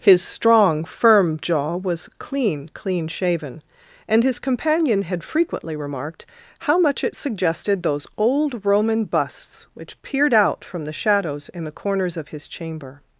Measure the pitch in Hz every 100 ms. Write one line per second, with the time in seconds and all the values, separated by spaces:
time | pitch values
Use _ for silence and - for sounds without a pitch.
0 | - 180 - - 226 226 196 151 165 -
1 | 233 214 175 156 - 156 151 175 185 170
2 | - _ - 277 240 147 151 - 190 180
3 | 160 - 180 170 143 123 _ _ _ -
4 | - 226 254 240 - 254 320 320 311 202
5 | 165 175 - 311 339 - 160 151 143 139
6 | 147 - - - - _ - 349 330 277
7 | 247 - 285 208 175 160 - 196 165 147
8 | - - 220 277 302 233 202 202 220 220
9 | 196 165 139 - - - - - 165 -
10 | - 269 285 233 175 - - 175 151 156
11 | 226 202 180 147 - 175 160 - 202 196
12 | 180 165 147 151 - - 165 160 139 139
13 | _